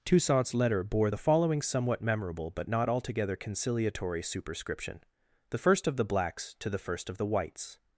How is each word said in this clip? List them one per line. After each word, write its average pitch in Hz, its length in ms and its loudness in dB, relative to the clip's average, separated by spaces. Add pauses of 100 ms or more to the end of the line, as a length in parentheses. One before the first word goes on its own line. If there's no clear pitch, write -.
Toussaint's 147 480 4
letter 117 300 2
bore 107 280 2
the 104 80 -2
following 156 440 4
somewhat 123 400 0
memorable 92 500 -2
but - 160 -6
not 113 220 0
altogether 110 460 -2
conciliatory 101 880 -2
superscription, - 760 -8 (480)
"The 120 80 -4
first 190 300 4
of 139 100 0
the 117 80 2
blacks 95 540 -2
to - 100 -6
the 98 80 -2
first - 320 -6
of 95 80 -8
the - 80 -2
whites." - 540 -4 (180)